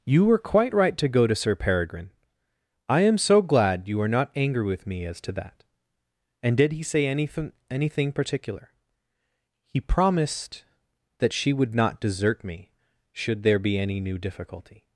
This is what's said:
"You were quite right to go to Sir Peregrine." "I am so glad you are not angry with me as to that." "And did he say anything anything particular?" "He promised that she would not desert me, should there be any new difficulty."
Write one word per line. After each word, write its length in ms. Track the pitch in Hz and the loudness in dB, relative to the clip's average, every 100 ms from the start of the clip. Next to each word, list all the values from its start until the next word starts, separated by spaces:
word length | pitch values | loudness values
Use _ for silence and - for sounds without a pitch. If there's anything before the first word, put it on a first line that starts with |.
"You 220 | - 147 | 2 4
were 140 | 208 220 | 4 2
quite 340 | - 208 247 | 2 0 2
right 240 | 208 185 - | 2 2 0
to 100 | 143 | 0
go 200 | 123 113 | 2 2
to 80 | |
Sir 200 | 110 113 | 2 -2
Peregrine." 560 | 98 - 90 85 85 92 _ _ _ _ _ _ _ - | 0 0 0 -2 -8 -14 _ _ _ _ _ _ _ -2
"I 120 | 143 | 2
am 160 | 208 214 | 4 2
so 240 | - 202 | 4 4
glad 460 | 175 139 101 92 95 | 6 4 4 0 -4
you 140 | 104 | -2
are 60 | 107 | 0
not 240 | 117 143 | 0 -2
angry 280 | 143 139 123 | -2 -2 0
with 240 | 101 95 - | -2 -4 -6
me 180 | 90 | -8
as 160 | 87 85 | -8 -8
to 100 | - | -8
that." 300 | 98 90 _ _ _ _ _ _ _ _ _ | -8 -10 _ _ _ _ _ _ _ _ _
"And 160 | 120 120 | 0 2
did 140 | 151 | 2
he 120 | 156 | 0
say 220 | 160 156 | -2 0
anything 480 | 139 139 151 - 151 _ _ | 0 -2 -4 -6 -10 _ _
anything 420 | 135 151 - 143 | -4 -2 -2 -2
particular?" 600 | 143 139 135 - 98 - _ _ _ _ _ _ _ _ _ | -2 -4 -4 -6 -12 -16 _ _ _ _ _ _ _ _ _
"He 160 | _ 135 | _ -6
promised 880 | - - 190 175 147 - - - _ _ _ _ _ _ | 0 2 2 2 -2 -4 -12 -18 _ _ _ _ _ _
that 140 | 117 | -2
she 200 | - 143 | 0 0
would 220 | 139 123 | 0 0
not 260 | 113 113 - | 2 0 0
desert 420 | 107 92 104 113 | -4 0 -2 -2
me, 280 | 98 85 - _ _ _ _ | -10 -14 -18 _ _ _ _
should 300 | - - 107 | -10 -6 0
there 160 | 107 104 | 2 2
be 180 | 101 98 | 0 -2
any 220 | 98 98 | -2 -4
new 180 | 95 92 | -6 -6
difficulty." 680 | 95 - 90 90 - - _ | -8 -10 -14 -14 -18 -20 _